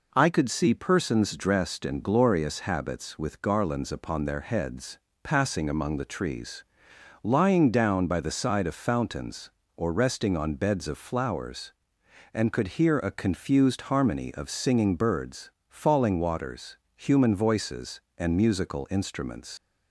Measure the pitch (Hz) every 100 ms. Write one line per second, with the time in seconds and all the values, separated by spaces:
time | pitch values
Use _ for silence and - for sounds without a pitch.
0 | _ 127 160 170 131 - 117 110 - 185
1 | - 113 101 - 92 98 87 - - 69
2 | 95 110 123 90 76 - - 82 71 64
3 | - - 76 - 104 104 92 69 69 73
4 | - 78 73 73 - 113 67 62 - -
5 | _ _ - 147 135 - 76 78 73 76
6 | 69 - 87 60 58 - _ _ _ -
7 | - - 104 135 190 185 143 117 110 95
8 | 87 87 78 - - 104 85 - - 120
9 | 113 67 60 - - _ _ - 85 85
10 | 127 - 107 85 78 69 101 98 78 71
11 | - 123 127 80 62 64 - _ _ _
12 | _ - - 117 113 - 95 - 165 151
13 | 95 - 101 85 - 135 135 - - 135
14 | 131 71 64 - 73 - 139 123 104 85
15 | 113 82 64 - - _ _ - 156 147
16 | 117 90 85 82 67 60 - - _ _
17 | - 139 123 98 110 110 - 62 62 -
18 | _ - 85 85 113 95 85 73 67 95
19 | - - 64 58 - - _ _ _